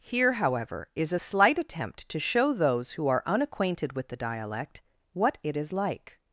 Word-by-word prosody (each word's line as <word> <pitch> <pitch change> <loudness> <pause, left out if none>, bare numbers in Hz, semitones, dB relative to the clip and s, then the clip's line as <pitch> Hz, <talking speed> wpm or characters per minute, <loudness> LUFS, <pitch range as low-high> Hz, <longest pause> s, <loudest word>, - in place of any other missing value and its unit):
Here, 250 +1 +3
however, 125 - -3
is 160 +2 +2
a 175 - +2
slight 200 - +6
attempt 165 - -6
to 155 - -4
show 250 - +3
those 125 - +1
who 150 -4 -2
are 130 - +2
unacquainted 180 - -1
with 130 - -5
the 125 - -11
dialect 115 +2 -7 0.3
what 225 +10 +1
it 150 0 -4
is 150 +3 -3
like. 195 -2 -5
160 Hz, 180 wpm, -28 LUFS, 130-205 Hz, 0.3 s, slight